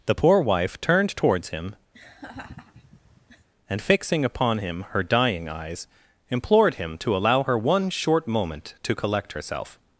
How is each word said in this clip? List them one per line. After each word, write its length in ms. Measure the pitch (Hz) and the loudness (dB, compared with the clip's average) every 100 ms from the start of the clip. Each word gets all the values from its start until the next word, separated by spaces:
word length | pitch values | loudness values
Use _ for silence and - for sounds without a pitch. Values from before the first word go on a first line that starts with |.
| - | -2
The 80 | |
poor 260 | 107 156 196 | 2 6 6
wife 400 | 123 90 92 - | 4 2 0 -2
turned 340 | - 180 196 | 2 2 2
towards 340 | - 139 92 - | 0 2 2 -2
him, 260 | 80 90 - _ - - - - 254 - - - - _ - _ _ _ - _ _ _ | -8 -8 -12 _ -20 -20 -20 -16 -16 -16 -18 -20 -20 _ -20 _ _ _ -20 _ _ _
and 100 | 196 | -6
fixing 440 | - 196 - 165 | 2 2 2 0
upon 340 | 131 - 120 110 | 0 0 0 0
him 300 | 95 85 95 | -2 -6 -4
her 120 | 101 | -4
dying 460 | 90 117 123 87 80 | 2 2 2 -2 -6
eyes, 380 | 80 80 85 - _ _ _ _ | -8 -10 -10 -12 _ _ _ _
implored 460 | 123 - 214 208 - | -6 2 4 4 0
him 200 | 82 80 | -8 -4
to 180 | - 95 | -2 2
allow 280 | 107 127 | 2 2
her 140 | 131 120 | 2 0
one 320 | 117 190 190 | 0 0 -2
short 380 | - - 160 156 | -4 0 0 2
moment 480 | 113 87 76 - - | -2 -2 -6 -12 -12
to 120 | - | -4
collect 380 | 113 104 104 - | -2 0 -2 -4
herself. 480 | - - 71 - - _ | -12 -8 -8 -8 -16 _